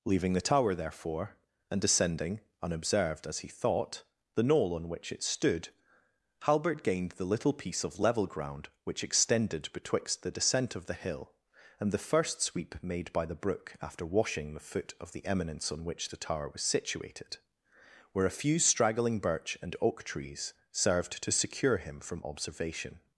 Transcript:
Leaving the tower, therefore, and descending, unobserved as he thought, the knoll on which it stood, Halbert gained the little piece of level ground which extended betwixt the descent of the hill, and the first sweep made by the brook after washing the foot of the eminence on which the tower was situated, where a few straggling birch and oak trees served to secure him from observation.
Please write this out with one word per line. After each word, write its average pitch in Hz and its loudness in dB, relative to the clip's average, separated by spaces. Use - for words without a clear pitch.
Leaving 92 4
the 90 4
tower, 127 4
therefore, 82 -6
and 98 -2
descending, 90 2
unobserved 82 0
as 78 -6
he - -10
thought, - -2
the 110 4
knoll 123 4
on 82 -4
which 85 -8
it - -8
stood, - 0
Halbert 151 2
gained 90 2
the - -4
little 117 2
piece 92 -4
of 87 -6
level 107 4
ground 71 -8
which - -4
extended 110 2
betwixt - -2
the 90 0
descent - 2
of 87 -8
the 87 -2
hill, 76 -6
and 107 2
the - 2
first - 0
sweep - -4
made 87 -4
by 82 2
the 82 -4
brook - -4
after 73 -8
washing 80 0
the 73 -10
foot - -6
of - -12
the - -10
eminence 82 -2
on 80 -6
which - -6
the - -10
tower 76 -4
was - -8
situated, - -2
where 95 2
a 90 0
few 151 2
straggling 117 4
birch 85 -2
and 87 -6
oak - 2
trees 69 -8
served - 2
to - -2
secure - 2
him 78 -8
from - -8
observation. 80 -6